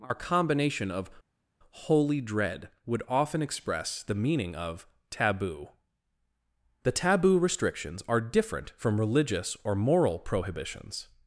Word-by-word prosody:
Our - - -4
combination 145 - +1
of' 95 +1 -6 0.6
holy 145 -2 +2
dread' 105 -2 -3
would 115 -1 -2
often 150 +5 +1
express 145 - -4
the 105 - -4
meaning 110 - -1
of 85 0 -8 0.2
taboo. 95 -8 -1 1.1
The 125 - +3
taboo 185 +4 +5
restrictions 175 - -1
are 115 0 +3
different 220 - -1
from 110 -3 0
religious 125 +8 +1
or 105 -2 0
moral 145 - +3
prohibitions. - - -6
120 Hz, 115 wpm, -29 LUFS, 105-155 Hz, 1.1 s, taboo